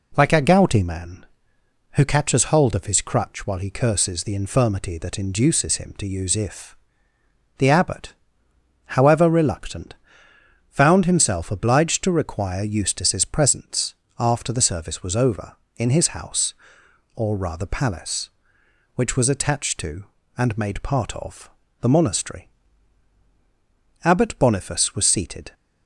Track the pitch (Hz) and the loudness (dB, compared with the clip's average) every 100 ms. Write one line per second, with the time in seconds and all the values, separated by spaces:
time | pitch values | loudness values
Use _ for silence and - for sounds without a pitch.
0 | _ - 143 160 135 185 185 110 87 82 | _ 2 4 4 6 6 6 4 2 -6
1 | 87 90 - _ _ _ _ _ _ - | -12 -18 -20 _ _ _ _ _ _ 0
2 | 139 147 - 135 - 156 131 101 - 98 | 2 2 2 0 2 4 4 0 -2 -4
3 | - 117 98 - - 95 98 - 120 98 | 0 -2 -2 -8 -8 -6 -6 -2 -2 0
4 | - 87 - 101 98 135 117 95 - 82 | -2 -4 -6 -4 0 2 2 0 -4 -8
5 | 87 - 95 95 139 156 - - - - | -8 -6 -4 2 2 2 -2 -4 -6 -10
6 | 101 95 92 107 95 - - - _ _ | -8 -6 -2 -2 -4 -8 -20 -20 _ _
7 | _ _ _ _ _ - 135 160 - - | _ _ _ _ _ 0 4 4 2 -6
8 | - _ _ _ _ _ _ _ _ - | -14 _ _ _ _ _ _ _ _ 4
9 | 139 156 170 165 151 - - 85 - - | 6 6 4 4 0 -2 -10 -12 -14 -20
10 | _ _ _ _ _ _ _ - 143 190 | _ _ _ _ _ _ _ 2 4 6
11 | 175 180 - 87 - 101 113 131 160 - | 4 2 2 -2 -6 -2 2 2 2 -2
12 | 196 165 131 - 98 90 107 107 98 - | 0 0 -2 -4 -4 -4 -2 -2 -2 -2
13 | 95 98 - - 143 - - - - _ | -2 -2 -2 2 2 0 -6 -8 -8 _
14 | _ - 120 120 - 120 - 87 82 - | _ -2 0 0 -2 -2 -2 -2 -8 -10
15 | 92 110 131 95 - _ _ - 120 151 | -4 0 0 0 -10 _ _ -4 0 2
16 | 160 85 - - - - - _ _ _ | 0 -4 -8 -6 -6 -8 -20 _ _ _
17 | _ - 110 104 90 82 98 - 131 82 | _ -4 -2 -2 -4 -6 -6 -2 -2 -4
18 | - - - _ _ _ _ _ _ - | -8 -10 -10 _ _ _ _ _ _ -4
19 | 123 - 127 139 - 143 - - 78 82 | -2 0 0 0 -2 -2 -4 -6 -8 -10
20 | - _ _ - 123 104 104 95 - 139 | -16 _ _ -2 -2 0 -4 -6 -4 -2
21 | 104 - - - - _ _ _ 120 151 | -4 -8 -12 -16 -20 _ _ _ 2 4
22 | 143 - - - - _ _ _ _ _ | 2 -2 -8 -14 -18 _ _ _ _ _
23 | _ _ _ _ _ _ _ _ _ _ | _ _ _ _ _ _ _ _ _ _
24 | 165 180 226 - 127 98 - 87 - - | 2 2 2 2 2 2 -4 -4 -2 0
25 | - - 82 - - _ _ _ | 0 0 -4 -10 -16 _ _ _